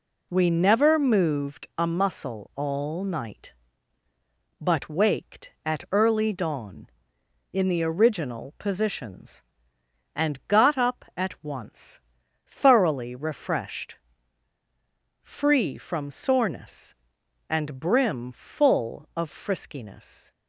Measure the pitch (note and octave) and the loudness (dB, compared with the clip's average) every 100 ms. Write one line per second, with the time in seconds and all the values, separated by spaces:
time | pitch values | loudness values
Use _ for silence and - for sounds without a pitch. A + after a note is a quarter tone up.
0 | _ _ _ F3+ F3 E3+ F3+ A3+ D4 D#4+ | _ _ _ 2 2 4 4 6 4 4
1 | C4+ G#3+ E3 D3 C#3+ - - - E3+ E3+ | 4 4 4 0 -4 -8 -12 -4 -2 2
2 | G3 - C#3 A2 - - D3 C#3 D3 E3 | 0 -2 -8 -8 -10 -6 -2 -2 -2 -4
3 | G3 E3 A2+ - - _ _ _ _ _ | -4 -4 -6 -10 -20 _ _ _ _ _
4 | _ _ _ _ _ _ D#3 E3 - D#3 | _ _ _ _ _ _ 0 0 -2 0
5 | G#3+ C3+ _ - - _ D#3+ D#3 - G3+ | 2 2 _ -20 -20 _ -4 -4 -2 2
6 | A3+ G#3+ A3 F#3 E3 C#3+ G#2 D#2 - _ | 2 2 0 -2 -4 -4 -8 -14 -18 _
7 | _ _ _ _ _ - F#3 F3 E3 E3 | _ _ _ _ _ -2 0 0 -2 4
8 | A#3 G#3+ C3+ A#2 C3+ _ G#3 F3+ G#3+ - | 4 4 -4 -6 -10 _ -4 -2 -2 -2
9 | A2+ F2+ - - _ _ _ _ _ _ | -10 -12 -16 -20 _ _ _ _ _ _
10 | _ - D#3+ C#3+ - G#3 C4 C#4 B3 - | _ -4 -2 -4 2 4 6 4 -2 -2
11 | - - F#3+ - D3+ C3+ G#2+ - - - | -14 -6 -6 -6 -8 -8 -10 -12 -14 -14
12 | _ _ _ _ _ - C4+ A#3+ F3 C#3 | _ _ _ _ _ 4 8 8 6 0
13 | A#2+ B2+ D3+ C#3+ - D3+ G2+ - - - | -6 -6 -6 -6 -2 -2 -2 -10 -10 -16
14 | _ _ _ _ _ _ _ _ _ _ | _ _ _ _ _ _ _ _ _ _
15 | _ _ - - D4 C#4+ E3+ C3+ - D#3+ | _ _ -20 -2 2 2 2 -4 -6 -6
16 | C#3+ - - C4 G#3+ B2+ G#2+ - - _ | -6 -6 0 2 2 -2 -12 -16 -18 _
17 | _ _ _ _ _ D#3 D3 C3 D#3+ A#3+ | _ _ _ _ _ -2 -2 -4 0 2
18 | B3 B2+ B2 - - - C#4+ D#3+ A#2 - | 2 -2 -8 -12 -20 2 4 4 0 -8
19 | - - E3 - - F#3+ - C#3+ G#2+ - | -8 -6 -6 -8 -4 -4 -4 -12 -12 -14
20 | - - - _ | -16 -16 -18 _